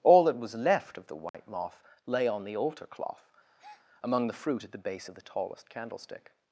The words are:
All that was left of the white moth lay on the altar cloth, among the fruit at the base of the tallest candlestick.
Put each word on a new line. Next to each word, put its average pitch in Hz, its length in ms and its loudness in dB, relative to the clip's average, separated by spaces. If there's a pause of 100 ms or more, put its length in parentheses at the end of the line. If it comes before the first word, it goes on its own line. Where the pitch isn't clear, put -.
All 175 200 10
that 143 140 2
was 113 180 -8
left 156 420 0
of 92 80 -14
the 78 100 -10
white 80 320 -14
moth 90 320 -8 (280)
lay 123 200 0
on 104 160 -2
the 104 140 -6
altar 147 300 -4
cloth, - 420 -10 (720)
among 123 260 0
the - 100 -8
fruit 131 240 -4
at 101 80 -16
the 98 140 -14
base 95 260 -6
of 95 60 -18
the 95 60 -18
tallest - 460 -8
candlestick. - 640 -14 (200)